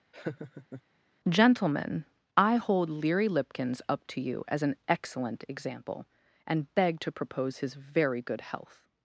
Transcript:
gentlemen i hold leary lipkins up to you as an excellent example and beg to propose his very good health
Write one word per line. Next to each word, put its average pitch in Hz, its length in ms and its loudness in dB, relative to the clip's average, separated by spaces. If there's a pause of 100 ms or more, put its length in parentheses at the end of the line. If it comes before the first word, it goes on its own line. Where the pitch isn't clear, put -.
(1300)
gentlemen 175 720 4 (340)
i 220 200 6
hold 185 320 2
leary 160 400 2
lipkins 131 600 -2
up 135 200 -2
to - 120 -6
you 131 280 -4
as 147 120 -2
an 143 140 0 (140)
excellent 127 580 -2
example - 580 -8 (440)
and 156 260 0
beg 175 260 2
to 160 100 -2
propose 131 480 -4
his 135 160 -4
very 139 480 0
good 113 180 -4
health - 480 -12 (160)